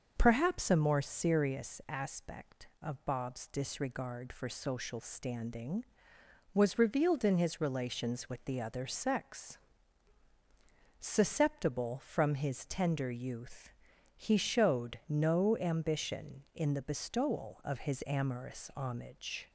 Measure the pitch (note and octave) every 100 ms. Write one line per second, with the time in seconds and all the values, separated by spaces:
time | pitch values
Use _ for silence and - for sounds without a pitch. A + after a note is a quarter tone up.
0 | _ - A#3+ A#3 F4 - - E3+ D3+ C#3+
1 | - - E3+ D#3+ C#3 C3+ B2+ - - C#3
2 | C3+ - - - - - - _ D#3 C#3
3 | - C3 B2 B2+ - C#3 C#3 - C#3 C3
4 | B2+ B2 B2+ - B2 - C#3+ B2 - A#2
5 | - - B2+ A#2+ A2+ A#2 A#2+ G3+ - _
6 | - - - - _ G3 G3+ - A3+ C4+
7 | E4+ D4+ G#3 F3+ E3+ - D3 C3 B2 -
8 | A#2+ A#2+ - B2+ - B2+ A2+ B2+ C3 -
9 | C4 C4+ - - - - _ _ _ _
10 | _ _ _ _ _ _ - _ - _
11 | - - G3 - D4+ - D#3+ B2+ A#2+ C3
12 | - - D3 C#3+ D3 B2 - - F3 D3+
13 | B2+ A#2+ B2+ A#2+ B2 - - - - _
14 | _ _ - G#3+ - - G3+ B2+ A#2+ -
15 | - D3+ D#3 E3+ G3+ A3+ F3 E3 D#3+ -
16 | - - G2+ C3+ - - D3 C#3+ C3+ D3
17 | - A#3+ C#4+ F3 G#2+ - - C3+ - C3
18 | - C#3 C3+ B2 B2+ - - - C3 A#2+
19 | B2 C3 - - -